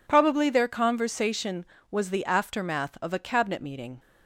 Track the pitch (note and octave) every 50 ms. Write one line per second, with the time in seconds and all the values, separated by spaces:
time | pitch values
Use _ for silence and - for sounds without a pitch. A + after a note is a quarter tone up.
0 | _ - - D4 D4 D#4 C4+ D4 D4 D4 A#3+ B3+ A#3+ A#3+ - A3+ A#3 A#3 A#3+ A3+
1 | A#3 A#3 - - A3 A3 A3 - - G#3+ F#3 F3 F3 _ - - _ _ - G#3
2 | G3+ F#3 F#3+ F#3+ - - F#3 G3 G#3 - - G#3+ F#3 F3 D#3 D3 C#3 C#3+ - -
3 | - E3+ F#3 F3+ - - - A#3+ A#3 G3+ F3+ - - C#3+ C#3 C3+ A#2+ B2 B2+ B2+
4 | _ _ _ _ _